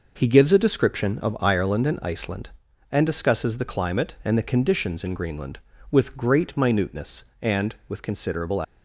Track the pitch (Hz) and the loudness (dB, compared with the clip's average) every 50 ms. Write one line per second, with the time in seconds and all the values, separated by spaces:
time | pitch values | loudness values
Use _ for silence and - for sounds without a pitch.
0 | _ _ _ - 135 117 117 139 139 147 190 196 226 214 - - - 104 - - | _ _ _ -2 0 6 8 8 8 8 6 4 4 2 2 2 0 0 2 0
1 | - 98 104 - - 107 107 - - 98 98 90 92 98 101 110 127 147 160 - | -2 -2 -2 -2 -4 -4 -4 0 0 2 2 2 2 2 0 0 0 0 -2 -2
2 | - 87 85 - - - 90 - - - - - _ _ _ _ _ _ - 143 | -4 -6 -6 -6 -8 -8 -8 -10 -10 -12 -16 -20 _ _ _ _ _ _ 0 0
3 | 156 156 151 - - 139 117 - - 120 110 123 123 - - 104 90 87 90 107 | 2 2 0 0 0 0 0 2 0 -4 -2 -4 -6 -6 -4 -4 -2 0 0 -2
4 | 160 - - - - 110 110 117 104 - - 123 127 185 190 - - 98 85 82 | -2 -4 -8 -8 -2 0 0 0 0 0 0 2 2 2 0 0 -2 -4 -6 -4
5 | - 92 92 82 87 82 76 73 71 69 - - - _ - - - - - 139 | -6 -6 -4 -4 -6 -6 -6 -8 -10 -10 -12 -14 -18 _ -20 -20 -10 2 2 2
6 | 123 - - 127 123 120 135 151 175 - - 139 135 123 113 104 92 - - 76 | 2 2 -6 -4 0 2 2 2 2 0 -2 0 2 2 2 2 0 -2 -4 -8
7 | 71 - - - - _ _ _ - 113 101 98 101 110 - - - - 113 - | -6 -6 -6 -6 -8 _ _ _ -2 0 0 0 0 -2 -4 -8 -10 -10 -10 -8
8 | - - 104 - - 95 82 85 85 85 98 95 - _ _ _ | -6 -6 -6 -4 -4 -4 -4 -4 -4 -2 -2 -4 -4 _ _ _